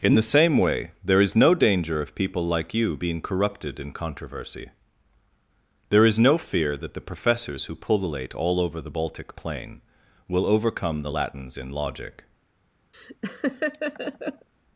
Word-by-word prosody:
In - - +6
the 110 - +6
same 145 +7 +7
way, - - +1
there 95 +1 +5
is 100 +1 +2
no 155 +9 +8
danger 85 - +2
of 75 - -9
people 95 -2 -2
like 85 -1 -2
you 115 0 0
being 85 -2 -3
corrupted 100 +3 -3
in 70 +1 -8
controversy. 80 0 -8 1.2
There 105 +2 +8
is 110 -1 +3
no 135 +8 +6
fear 75 - -1
that 70 - -10
the - - -10
professors 120 - 0
who - - -9
pullulate 80 -11 -2
all 90 +3 0
over 85 -2 -2
the - - -11
Baltic 80 -2 -6
Plain - - -9 0.5
will 90 +1 +1
overcome 105 -8 0
the 75 0 -6
Latins 70 -3 -5
in 65 -1 -9
logic. 75 0 -7
90 Hz, 145 wpm, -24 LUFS, 75-110 Hz, 1.2 s, no